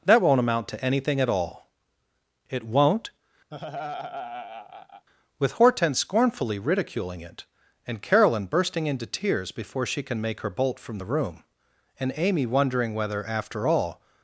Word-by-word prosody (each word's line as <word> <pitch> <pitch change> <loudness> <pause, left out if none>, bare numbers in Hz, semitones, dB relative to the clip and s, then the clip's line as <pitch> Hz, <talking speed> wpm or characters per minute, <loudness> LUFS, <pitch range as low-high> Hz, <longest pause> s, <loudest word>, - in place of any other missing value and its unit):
"That 225 +4 +8
won't 135 -2 +5
amount 115 -3 0
to - - -9
anything 135 +2 +1
at 130 - +2
all." 85 -5 -3 0.8
"It 130 -3 -4
won't? 145 - +3 2.3
With - - +1
Hortense 230 - +5
scornfully 215 - +1
ridiculing 90 -2 -2
it, 85 +1 -14 0.4
and 115 -4 -7
Carolyn 190 - +5
bursting 165 - 0
into 130 -5 -3
tears 100 - -2
before 120 +4 -5
she 145 - -2
can 125 -4 -4
make 110 0 -4
her 105 - -3
bolt 130 +6 -1
from 110 -4 -10
the 95 -2 -8
room, 135 - -3 0.5
and 130 0 -2
Amy 165 -4 +1
wondering 125 -2 +1
whether, 105 -1 -3
after 110 -1 -3
all! - - +1
125 Hz, 145 wpm, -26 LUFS, 110-150 Hz, 2.3 s, That